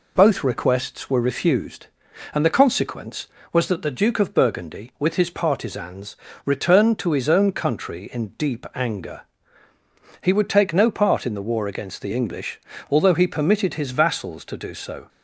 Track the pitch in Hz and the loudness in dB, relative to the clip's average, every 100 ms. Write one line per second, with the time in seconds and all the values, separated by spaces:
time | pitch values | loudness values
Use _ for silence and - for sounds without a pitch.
0 | _ - 214 - 135 - 139 127 - - | _ 6 6 6 0 0 0 0 -2 -12
1 | - 127 120 - 175 123 73 - - _ | -2 0 0 0 2 2 -2 -14 -20 _
2 | _ - - 151 160 - 277 - 208 - | _ -18 -6 0 0 4 4 4 -4 -6
3 | 113 - - _ - 170 165 180 151 127 | -12 -12 -14 _ -2 0 0 -2 -2 0
4 | 214 233 196 - 123 101 85 90 120 _ | 0 2 2 4 2 0 -10 -12 -14 _
5 | 151 - 170 - 165 135 110 101 87 92 | -2 0 -2 0 -2 -2 -4 -8 -10 -10
6 | 101 - - - - 139 - 185 220 226 | -14 -16 -20 -8 -2 -2 6 6 6 2
7 | 180 147 123 175 202 185 156 107 - 87 | 0 0 2 2 2 0 -2 -2 -6 -8
8 | 101 120 107 - 147 113 - 135 123 104 | -8 -6 -6 -2 -4 -4 -8 -4 -4 -4
9 | 85 78 - _ _ _ _ _ _ _ | -8 -12 -18 _ _ _ _ _ _ _
10 | - - - 190 202 202 202 170 226 - | -20 -4 0 0 2 2 4 2 2 2
11 | 202 127 120 104 101 113 104 101 95 - | 2 2 0 -4 -2 -2 -2 -6 -10 -8
12 | 101 120 110 - - - _ - - 151 | -4 -2 -2 -4 -8 -12 _ -20 0 2
13 | 185 156 180 - 151 208 180 - 139 127 | 4 4 2 2 0 2 0 -4 -4 0
14 | 160 - 95 80 - - - 87 - 73 | 0 0 -8 -10 -10 -10 -8 -10 -10 -10
15 | - _ | -12 _